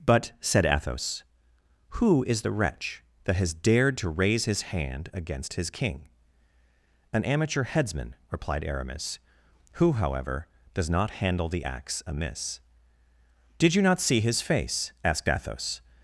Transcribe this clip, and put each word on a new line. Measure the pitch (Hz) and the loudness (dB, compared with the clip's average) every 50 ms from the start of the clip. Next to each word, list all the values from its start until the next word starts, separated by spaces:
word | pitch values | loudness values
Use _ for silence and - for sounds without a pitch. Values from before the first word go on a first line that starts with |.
| - | 6
"But," | - 117 117 - - - _ | 6 4 4 4 -2 -16 _
said | - - - 110 85 | -4 2 2 4 4
Athos, | 73 73 71 - - 62 64 - - - - - _ _ _ _ _ _ _ _ _ _ _ _ _ | 4 2 2 0 -4 -6 -6 -6 -8 -8 -10 -14 _ _ _ _ _ _ _ _ _ _ _ _ _
"who | - - 240 226 175 135 - | -2 2 4 6 6 6 4
is | - 120 107 | 2 -2 0
the | - 104 | 0 -2
wretch | 101 104 107 76 - - - - - - _ _ _ _ _ | 0 2 0 0 0 -4 -12 -12 -12 -14 _ _ _ _ _
that | - 92 | 0 0
has | 90 95 82 80 | 2 0 0 -2
dared | 80 - 110 113 120 131 139 135 127 | 2 4 4 6 6 4 2 0 -2
to | - 87 | -4 -4
raise | 78 82 95 101 110 117 - | 0 2 2 2 2 0 0
his | 110 104 - - | -2 -2 -2 -4
hand | - - 87 76 65 64 69 82 - - | -4 -4 -4 -4 -4 -6 -8 -10 -8 -10
against | 95 82 78 76 67 - - - | -10 -8 -8 -8 -8 -8 -8 -6
his | - 87 82 | -6 -6 -6
king?" | - - 135 107 71 69 - - _ _ _ _ _ _ _ _ _ _ _ _ _ _ _ _ _ _ _ _ - | -4 -4 -4 -4 -4 -6 -14 -20 _ _ _ _ _ _ _ _ _ _ _ _ _ _ _ _ _ _ _ _ -2
"An | 110 87 | 0 0
amateur | 104 139 151 156 151 - 143 123 | 2 0 0 0 0 -2 -2 -2
headsman," | - - 160 143 104 82 71 60 57 - _ _ _ | 0 0 0 0 0 -2 -6 -8 -8 -14 _ _ _
replied | - - - - 71 76 78 | -10 -8 -4 -4 -4 -4 -2
Aramis, | 78 71 67 65 65 64 - - - - - _ _ _ _ _ _ _ _ _ _ _ | -4 -4 -4 -6 -8 -8 -8 -8 -10 -10 -12 _ _ _ _ _ _ _ _ _ _ _
"who | - 170 175 143 | 2 4 4 4
however, | 110 92 69 67 65 65 65 65 69 - _ _ _ _ - _ | 2 0 0 -2 -4 -4 -4 -6 -6 -8 _ _ _ _ -8 _
does | 98 87 80 | -4 0 2
not | 85 87 104 110 | 2 2 0 -2
handle | - - 101 92 90 87 82 82 | -4 -2 0 0 0 0 -2 -2
the | 90 87 71 | -2 -4 -4
axe | 67 65 60 - - - - - | -6 -8 -8 -10 -8 -8 -8 -6
amiss." | - 76 71 80 64 - - - - - - _ _ _ _ _ _ _ _ _ _ _ _ _ _ _ _ _ _ _ | -6 -4 -4 -4 -4 -6 -8 -8 -10 -10 -12 _ _ _ _ _ _ _ _ _ _ _ _ _ _ _ _ _ _ _
"Did | _ 156 170 160 | _ 2 4 6
you | 202 | 6
not | 196 185 180 - | 4 4 4 2
see | - - 139 113 | 2 2 2 4
his | 104 117 117 - | 4 2 0 -2
face?" | - - 165 113 64 - - - - - - _ - | 0 0 0 0 0 -2 -4 -6 -6 -8 -10 _ 0
asked | 85 76 - - | 0 0 2 0
Athos. | - 69 - - - 52 - - - - - _ _ - _ | 0 0 0 -2 -8 -10 -8 -8 -10 -10 -10 _ _ -20 _